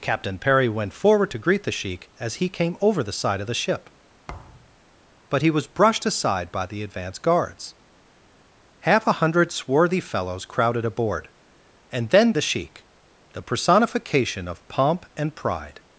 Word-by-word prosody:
Captain 95 -2 -3
Perry 135 -2 +4
went 105 -3 -4
forward 205 -1 +4
to - - -7
greet 190 +4 +1
the - - -3
sheik 95 -3 -6
as 115 -2 -5
he 180 +6 -2
came 175 -2 -3
over 205 -7 +3
the 105 -4 -8
side 100 +4 -1
of 100 - -8
the 120 - -4
ship, - - -2 1.4
but - - +1
he 160 - +5
was 155 -3 0
brushed 220 +8 +3
aside 90 - -1
by 95 -2 -4
the 105 +3 -9
advance 95 -2 -9
guards. 170 +1 -1 1.1
Half 220 +1 +4
a 220 - +6
hundred 170 +1 +2
swarthy 175 +5 +2
fellows 90 - -6
crowded 120 -1 0
aboard 110 -6 -3 0.6
and 120 -3 -4
then 225 - +7
the - - -1
sheik, - - -3 0.5
the - - -10
personification 145 - +2
of 85 - -11
pomp 150 +7 0
and 150 0 -4
pride. 80 -5 -6
130 Hz, 160 wpm, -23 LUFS, -, 1.4 s, then